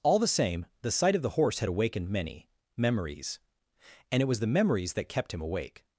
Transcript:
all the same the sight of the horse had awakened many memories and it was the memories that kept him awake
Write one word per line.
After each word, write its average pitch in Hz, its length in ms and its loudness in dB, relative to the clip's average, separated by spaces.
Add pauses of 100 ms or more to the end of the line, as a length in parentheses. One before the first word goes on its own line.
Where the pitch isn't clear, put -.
all 180 160 4
the 226 80 2
same 87 380 0 (160)
the 117 100 -2
sight 190 240 2
of 175 60 0
the 123 80 0
horse 135 300 2
had 107 100 0
awakened 92 420 -2
many 80 400 -6 (280)
memories 92 640 -2 (720)
and 127 100 2
it 135 40 4
was 123 140 0
the 110 80 0
memories 127 460 2
that - 160 -4
kept - 240 -4
him 85 80 -6
awake 80 420 -6 (160)